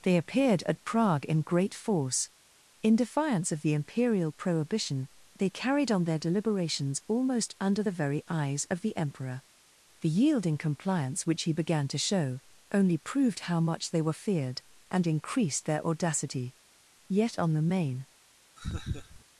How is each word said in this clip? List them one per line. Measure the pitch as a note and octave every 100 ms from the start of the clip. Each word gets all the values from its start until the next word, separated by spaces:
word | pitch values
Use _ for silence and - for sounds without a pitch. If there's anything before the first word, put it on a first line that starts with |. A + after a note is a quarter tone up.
They | F#3+ F3
appeared | - A#3 C#4 F3
at | - -
Prague | - A3+ A3 D3+
in | - D#3
great | D3+ F3 G3
force. | - - F#3 C3 - - _ _ _ _ _
In | A3
defiance | A3+ A#3+ - D#4 G3+ F3+
of | D#3
the | D#3
imperial | D3+ D3 - B3 G3+ D#3+
prohibition, | - F#3 E3 D3 A3 - C3+ C3 - - -
they | G3
carried | - B3 C#4+ B3+
on | G3
their | E3+ D#3+
deliberations | D#3+ F#3+ A3 G3+ E3 - C#3 C#3 -
almost | A3+ C4 B3 - -
under | G3 G3+
the | G#3
very | F3 C#3+ D3 -
eyes | D#3+ C#3+ C#3+ -
of | E3+
the | A3
Emperor. | G3 D3 - C3 B2+ _ _ _ _ _ -
The | E3
yielding | E3 C#4+ C#4 F3 D3+
compliance | D#3 C#3+ G3 F#3 C3 D3+ -
which | D#3+
he | -
began | D#3+ D#3+ D#3 C#3
to | C#3+
show, | - G3 C#3 B2+ - - _
only | G3+ F#3+ E3
proved | - C#4 B3+ -
how | - E3+
much | E3 E3 -
they | E3
were | D#3
feared, | D3+ - F3+ C3 B2+ - - -
and | F#3
increased | E3+ D#3 - - F3+ -
their | - D3+
audacity. | E3 D#3+ E3+ D3+ C#3+ C3+ B2 - - _ _ _ -
Yet | F#3+ A#3 -
on | E3+
the | D#3
main | D#3+ F#3+ D3 B2+ C3+ _ _ _ _ - - - - D3 - - -